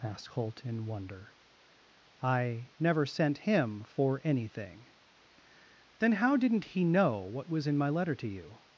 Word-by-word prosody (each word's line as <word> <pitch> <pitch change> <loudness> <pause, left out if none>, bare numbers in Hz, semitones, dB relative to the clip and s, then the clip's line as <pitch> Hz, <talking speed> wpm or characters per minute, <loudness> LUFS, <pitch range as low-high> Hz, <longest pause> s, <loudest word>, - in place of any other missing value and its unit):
asked 105 -3 -8
Holt 115 +1 -6
in 115 -2 -5
wonder." 100 -2 -10 0.9
I 125 -1 0
never 160 -2 +3
sent 145 0 +1
him 130 - +1
for 135 0 0
anything."" 110 - -3 1.1
Then 225 +1 +5
how 245 +6 +4
didn't 240 -6 +3
he 185 -2 -1
know 170 - +4
what 125 - -9
was 160 -2 -2
in 145 -1 +2
my 145 0 +2
letter 160 0 0
to 115 - -7
you?" 95 -4 -12
135 Hz, 150 wpm, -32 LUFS, 110-165 Hz, 1.1 s, Then